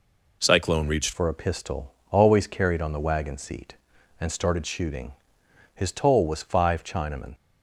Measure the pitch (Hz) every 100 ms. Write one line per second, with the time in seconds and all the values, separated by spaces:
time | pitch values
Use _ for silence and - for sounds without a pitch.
0 | _ _ _ _ - 90 82 80 76 78
1 | - - 85 76 - - - 67 71 _
2 | _ 95 107 107 98 - 92 82 78 76
3 | 78 78 73 71 - 60 - - _ _
4 | _ _ 85 - 92 87 78 - 82 71
5 | 62 - _ _ _ _ _ - 92 -
6 | 143 127 80 78 - 92 85 85 - 87
7 | 76 69 50 73 _ _